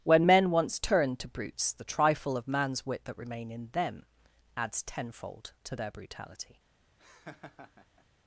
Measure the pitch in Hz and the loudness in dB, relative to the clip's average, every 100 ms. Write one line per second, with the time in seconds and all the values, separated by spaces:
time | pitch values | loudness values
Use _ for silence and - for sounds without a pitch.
0 | - 160 170 190 190 165 160 - - 185 | 8 8 10 8 8 2 0 -4 2 2
1 | 135 123 123 - 104 - - - - - | 2 -2 -8 -8 -8 -4 -6 -6 -8 2
2 | 156 151 143 127 127 139 139 127 - 123 | 4 4 -2 -4 -2 -2 -2 -4 -6 -6
3 | - 110 120 117 113 117 117 165 165 98 | -8 -12 -10 -8 -8 -10 -6 -4 -4 -6
4 | _ _ _ _ _ - 113 - - - | _ _ _ _ _ -8 -6 -6 -8 -8
5 | 120 - 98 98 - _ - 117 107 104 | -8 -10 -14 -12 -18 _ -12 -8 -8 -10
6 | 95 - - - - - _ _ _ _ | -14 -14 -14 -14 -18 -18 _ _ _ _
7 | - - - - 143 - 135 _ _ _ | -20 -20 -18 -18 -20 -20 -20 _ _ _
8 | _ _ | _ _